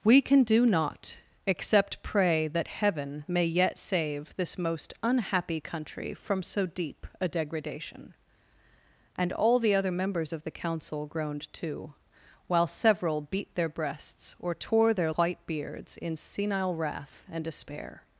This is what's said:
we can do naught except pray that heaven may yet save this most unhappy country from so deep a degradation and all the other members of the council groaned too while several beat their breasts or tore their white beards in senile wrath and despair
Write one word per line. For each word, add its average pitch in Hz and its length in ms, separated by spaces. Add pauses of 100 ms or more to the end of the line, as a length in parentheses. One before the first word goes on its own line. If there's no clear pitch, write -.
we 240 160
can 277 220
do 233 240
naught 170 520 (280)
except - 560
pray 165 460
that 165 320
heaven 151 480
may 175 180
yet 175 320
save 151 580
this - 220
most 170 460
unhappy 196 560
country 156 560
from 190 260
so 196 240
deep 165 400 (140)
a 190 80
degradation 151 880 (1000)
and 180 160
all 240 280
the 220 160
other 190 160
members 180 420
of 156 120
the 156 80
council 156 540
groaned 147 460
too 147 400 (560)
while 170 180
several 165 540
beat 190 360
their 165 120
breasts - 720
or 175 140
tore 220 400
their 165 180
white 175 340
beards 156 500
in 165 220
senile 196 560
wrath 151 560
and 165 120
despair - 600 (180)